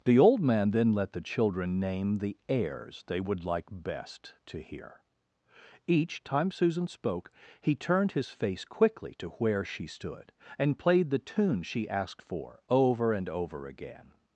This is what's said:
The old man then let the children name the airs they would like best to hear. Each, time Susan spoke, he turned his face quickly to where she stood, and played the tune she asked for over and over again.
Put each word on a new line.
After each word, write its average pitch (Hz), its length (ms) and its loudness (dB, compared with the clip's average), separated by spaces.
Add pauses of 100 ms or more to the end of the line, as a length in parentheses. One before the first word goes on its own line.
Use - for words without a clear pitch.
The 120 140 8
old 214 240 8
man 110 300 4
then 113 220 4
let 101 200 0
the 87 80 -8
children 92 580 0
name 95 360 -2
the 101 200 -4 (140)
airs 87 560 -4
they 90 140 -4
would 95 260 -4
like 85 240 -4
best 85 640 -12 (140)
to - 120 -10
hear. 69 420 -14 (840)
Each, 170 380 0
time 147 260 0
Susan 175 380 0
spoke, - 440 -6 (280)
he 151 160 2
turned 190 380 0
his 135 160 -4
face 107 360 -4
quickly - 540 0
to 90 180 -8
where 107 260 0
she - 220 -8
stood, - 460 -12 (260)
and 139 220 0
played 175 320 2
the 135 80 0
tune 196 420 0
she 110 280 -4
asked 98 380 -6
for 65 400 -10
over 123 460 2
and 95 160 -2
over 80 380 -6
again. - 460 -14 (220)